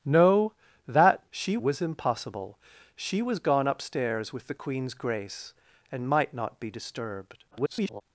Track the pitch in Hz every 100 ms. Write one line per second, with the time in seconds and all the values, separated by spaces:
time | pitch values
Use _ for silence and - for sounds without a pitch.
0 | 143 156 180 202 214 _ _ _ - 131
1 | 180 - _ - - 220 127 143 165 156
2 | 131 113 - 101 98 - - - _ -
3 | - 190 240 214 160 139 139 139 - 131
4 | 120 110 110 127 - - - 131 131 -
5 | 123 110 98 - - _ _ _ _ 131
6 | 127 147 139 123 113 _ 113 110 - -
7 | 113 98 95 - _ - 139 - 196 107
8 | _